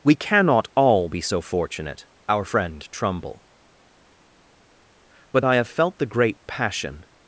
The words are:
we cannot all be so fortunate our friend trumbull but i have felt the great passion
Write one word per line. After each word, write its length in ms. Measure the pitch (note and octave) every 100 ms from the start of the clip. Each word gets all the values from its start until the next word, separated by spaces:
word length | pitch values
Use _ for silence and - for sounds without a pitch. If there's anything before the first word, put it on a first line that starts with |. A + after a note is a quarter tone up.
we 120 | F#3
cannot 520 | - - G#3 F#3 A#2 -
all 340 | - C3+ G2+ E2+
be 140 | F2
so 200 | - F#2
fortunate 680 | - F2+ D#2+ - D2+ C#2 - _ -
our 160 | G#2
friend 440 | F#2+ A2+ F2 D2+ -
trumbull 560 | - G#2 F2+ - - _ _ _ _ _ _ _ _ _ _ _ _ _ _ _ _ _ _ _
but 140 | C3+
i 120 | C3
have 120 | B2+ A#2
felt 300 | - E3+ -
the 80 |
great 420 | A2+ A#2 A#2+ - -
passion 580 | - A2+ - D2 D2 - _